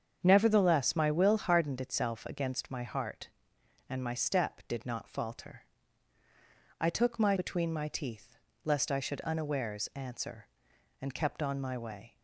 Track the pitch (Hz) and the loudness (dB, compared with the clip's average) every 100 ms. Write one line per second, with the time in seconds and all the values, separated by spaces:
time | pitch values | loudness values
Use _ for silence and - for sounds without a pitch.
0 | _ _ 180 196 220 208 185 156 - 165 | _ _ 6 8 8 6 6 4 2 0
1 | 151 151 190 214 - 170 151 131 131 - | 2 4 4 2 4 2 2 -4 -4 -2
2 | 120 117 - 143 131 131 - 127 120 139 | -2 -2 -8 -4 -4 -4 -6 -8 -4 -4
3 | 117 - - _ _ _ _ _ _ 131 | -6 -8 -16 _ _ _ _ _ _ -4
4 | 127 123 - 190 156 - - 120 127 117 | -4 -4 0 0 0 -6 -6 -6 -4 -6
5 | - - 113 - - 117 _ _ _ _ | -6 -6 -6 -6 -14 -18 _ _ _ _
6 | _ _ _ _ _ _ _ _ 170 - | _ _ _ _ _ _ _ _ -2 2
7 | 233 - 208 190 - 180 165 160 151 - | 0 2 2 2 0 -2 0 -2 -4 -4
8 | 135 110 - _ _ _ 151 147 - 139 | -6 -6 -16 _ _ _ -2 0 0 -2
9 | - 143 - 160 151 139 113 104 - - | -2 -6 -2 -2 -2 -2 -2 -4 -8 -6
10 | 131 120 107 107 - _ _ _ _ _ | -8 -8 -10 -10 -16 _ _ _ _ _
11 | 139 - 151 - 143 139 135 127 113 101 | -8 -2 -2 0 -4 -2 -4 -4 -6 -10
12 | 117 _ | -14 _